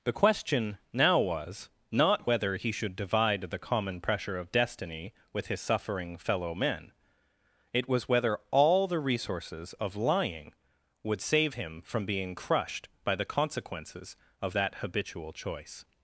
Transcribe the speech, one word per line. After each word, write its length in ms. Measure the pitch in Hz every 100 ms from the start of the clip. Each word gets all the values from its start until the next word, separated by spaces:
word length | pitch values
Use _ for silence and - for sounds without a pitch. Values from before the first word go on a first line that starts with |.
The 100 | -
question 640 | - 208 208 - 131 110 101 _
now 280 | 123 156 170
was, 500 | 98 80 78 98 - _ _
not 360 | 113 160 208
whether 300 | - 117 98
he 160 | 95 117
should 240 | - 107
divide 460 | 92 98 110 110 101
the 180 | 90 90
common 400 | - 117 98 90
pressure 380 | - 101 - 92
of 160 | 87
destiny 600 | 120 120 - 87 80 92 _ _
with 140 | 107 -
his 140 | 101
suffering 560 | - 110 - 95 87 85
fellow 380 | - 95 87
men; 380 | 85 139 87 - _ _ _ _ _ _ _ _
it 160 | 123 131
was 180 | 127 -
whether 320 | 123 117 104 _
all 340 | 135 147 185 190
the 140 | 170
resources 720 | 139 117 - 90 - 80 85 -
of 160 | 104 104
lying 580 | 120 185 139 80 73 _ _ _ _ _
would 180 | 107 101
save 340 | - 156 156
him 260 | 127 82 80
from 260 | - 113 101
being 300 | 98 92 90
crushed 500 | - 151 - - - _
by 140 | - 95
the 80 |
consequences 920 | 101 - 156 - - 85 - 87 85 - _ _
of 140 | 95
that 220 | 101 98 -
habitual 500 | 101 104 - 90 78
choice. 540 | - 101 78 71 - - _